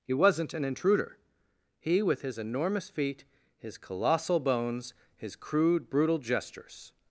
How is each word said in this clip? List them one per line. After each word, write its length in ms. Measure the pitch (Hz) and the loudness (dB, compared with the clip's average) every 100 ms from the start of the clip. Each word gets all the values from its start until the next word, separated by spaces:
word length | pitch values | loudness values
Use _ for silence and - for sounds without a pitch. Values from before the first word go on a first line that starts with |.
He 100 | - | -2
wasn't 400 | 131 190 156 156 | 4 4 4 -4
an 120 | 160 | -2
intruder; 520 | 135 127 185 196 92 - _ _ _ _ _ _ | -4 0 2 2 0 -8 _ _ _ _ _ _
he, 220 | 156 180 | 0 2
with 200 | 208 135 | 2 0
his 160 | 135 113 | -2 -6
enormous 520 | 110 123 175 202 - | -4 -2 0 -2 -4
feet, 360 | - 139 139 - _ _ _ | -4 -4 -4 -16 _ _ _
his 200 | 113 - | -12 -12
colossal 600 | - 95 117 160 - 175 | -8 -2 2 0 2 0
bones, 540 | 135 123 120 120 120 _ _ | 2 2 0 -4 -8 _ _
his 200 | _ 104 | _ -12
crude, 540 | - - 151 165 170 120 | -10 -4 2 2 2 0
brutal 280 | 139 156 160 | 0 2 0
gestures. 760 | 120 117 - - - - - _ _ | 2 0 -2 -16 -16 -20 -20 _ _